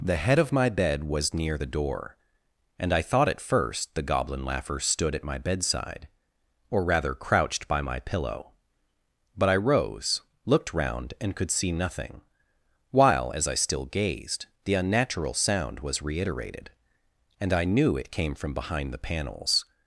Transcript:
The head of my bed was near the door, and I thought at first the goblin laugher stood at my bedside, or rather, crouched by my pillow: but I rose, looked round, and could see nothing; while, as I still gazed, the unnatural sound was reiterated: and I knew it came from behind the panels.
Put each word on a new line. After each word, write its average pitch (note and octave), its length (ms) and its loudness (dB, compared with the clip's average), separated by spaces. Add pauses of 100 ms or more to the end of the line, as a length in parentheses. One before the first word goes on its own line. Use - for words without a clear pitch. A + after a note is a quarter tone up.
The F#2 120 2
head G#2+ 240 4
of D3+ 120 2
my B2+ 180 4
bed D#2+ 340 2
was D2+ 300 0
near D#2+ 260 0
the D2+ 100 -4
door, C2+ 500 -4 (640)
and F2+ 140 0
I E2 80 4
thought B2+ 260 4
at - 140 -2
first - 540 -2
the D#2 80 0
goblin C2+ 420 0
laugher C2+ 340 -4
stood - 340 0
at D2 120 -4
my C#2+ 120 -4
bedside, - 720 -4 (640)
or G2 140 2
rather, D#2 300 2
crouched - 520 0
by D2 140 0
my B1+ 180 -4
pillow: C2 540 -6 (840)
but G2 120 4
I F#2+ 80 6
rose, G2 640 0 (240)
looked D3 280 2
round, B1 460 -2
and G2 160 -2
could F2 160 -2
see F2+ 220 0
nothing; - 480 -4 (720)
while, F#2+ 420 6
as D2 140 0
I C2+ 80 -2
still C2+ 320 -2
gazed, F#2 580 -4 (200)
the G2 100 2
unnatural F#2+ 580 0
sound D2 460 0
was C#2 240 -4
reiterated: D2+ 680 -4 (720)
and F#2+ 100 0
I F2 140 2
knew G#2 320 4
it B1 140 -8
came D2+ 240 -2
from D2 180 -6
behind C#2 400 -4
the - 100 -10
panels. - 600 -2 (220)